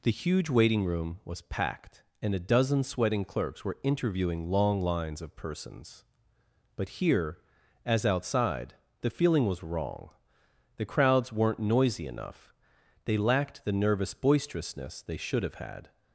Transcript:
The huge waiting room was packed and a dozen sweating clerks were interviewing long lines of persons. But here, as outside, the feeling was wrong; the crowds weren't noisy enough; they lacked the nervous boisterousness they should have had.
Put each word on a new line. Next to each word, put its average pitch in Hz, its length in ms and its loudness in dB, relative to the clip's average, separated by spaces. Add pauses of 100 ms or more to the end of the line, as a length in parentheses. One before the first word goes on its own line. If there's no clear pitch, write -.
The 120 80 2
huge 175 380 0
waiting 113 340 4
room 85 420 -2
was 87 180 -10
packed - 580 -6 (220)
and 104 100 0
a 95 60 -2
dozen 131 440 2
sweating 107 400 0
clerks 82 400 -4
were 95 200 -4
interviewing 92 680 0
long 101 320 2
lines 82 400 -2
of 78 140 -12
persons. - 720 -12 (720)
But 95 140 -4
here, 92 500 0 (460)
as 113 200 0
outside, 92 680 0 (280)
the 120 100 -2
feeling 165 340 2
was 95 160 -2
wrong; 73 480 -6 (680)
the 113 100 -4
crowds 131 440 4
weren't 110 380 0
noisy 117 380 2
enough; 55 440 -12 (540)
they 110 100 0
lacked 123 480 0
the 98 160 0
nervous 101 360 0
boisterousness 92 880 -2
they 82 140 -8
should 117 260 -2
have - 180 -8
had. 58 300 -12 (240)